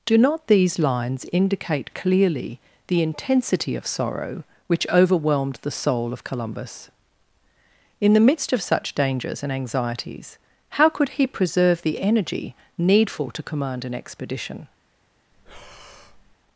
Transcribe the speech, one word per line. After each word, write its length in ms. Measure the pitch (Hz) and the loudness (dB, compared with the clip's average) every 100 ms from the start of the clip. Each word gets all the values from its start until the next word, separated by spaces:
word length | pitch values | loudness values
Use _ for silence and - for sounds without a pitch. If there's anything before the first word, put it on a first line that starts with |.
Do 120 | - 220 | 4 4
not 320 | 262 320 - | 4 2 4
these 320 | 202 180 - | 4 4 2
lines 460 | 147 123 120 131 - | 0 0 -2 -6 -2
indicate 600 | 180 190 185 - 147 - | 0 2 0 -2 -4 -4
clearly 680 | - 185 185 190 143 - 123 _ _ - | -4 0 2 2 0 -6 -12 _ _ -2
the 140 | 170 | 0
intensity 720 | 160 156 - 262 - - - 127 | 0 -2 0 0 2 -2 -2 -4
of 100 | - | -6
sorrow 580 | - 117 - 92 123 - _ _ | -4 -4 -4 -6 -10 -14 _ _
which 200 | 165 - | -2 2
overwhelmed 720 | 180 180 175 151 143 135 - | 4 4 2 2 0 -2 -6
the 100 | 151 | -8
soul 420 | - - 123 117 | -4 -2 0 -4
of 100 | 120 | -8
Columbus? 680 | - 123 113 110 117 - - _ _ _ _ _ _ _ _ _ _ _ | -8 -6 -6 -8 -10 -14 -20 _ _ _ _ _ _ _ _ _ _ _
In 140 | 208 | 4
the 60 | 214 | 6
midst 320 | 226 320 - | 6 4 -2
of 80 | 240 | -4
such 320 | - 160 - | 0 -2 -2
dangers 500 | - 135 131 - - | -2 0 0 -4 -6
and 80 | 143 | -6
anxieties, 840 | 135 127 135 120 120 - - - - _ _ _ | -6 -4 -2 -2 -6 -8 -14 -16 -20 _ _ _
how 180 | - 311 | 2 2
could 220 | - 285 | 4 -2
he 180 | - 262 | 0 -2
preserve 540 | - 180 - 180 170 | 0 0 2 2 2
the 180 | 156 - | 0 -2
energy 560 | 202 226 170 - - - _ - | 0 0 0 -6 -8 -14 _ -2
needful 520 | 175 208 226 - 127 | 4 4 2 -2 -6
to 120 | - | -8
command 400 | - 151 135 127 | -6 -4 -4 -6
an 100 | 123 | -6
expedition? 760 | 123 - - 127 135 - - 151 _ _ _ _ _ _ _ - - - - - - - - _ _ _ | -8 -12 -14 -8 -8 -8 -12 -14 _ _ _ _ _ _ _ -20 -20 -20 -20 -20 -20 -20 -20 _ _ _